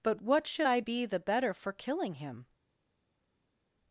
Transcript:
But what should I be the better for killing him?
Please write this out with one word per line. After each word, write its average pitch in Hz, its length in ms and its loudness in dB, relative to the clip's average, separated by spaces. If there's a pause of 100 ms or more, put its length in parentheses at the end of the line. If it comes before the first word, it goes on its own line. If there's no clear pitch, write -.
But 220 180 2
what 277 260 2
should 302 220 2
I 247 160 4
be 240 260 -2
the 196 140 -2
better 214 340 0
for - 200 -6
killing 262 420 -4
him? 131 320 -10 (1400)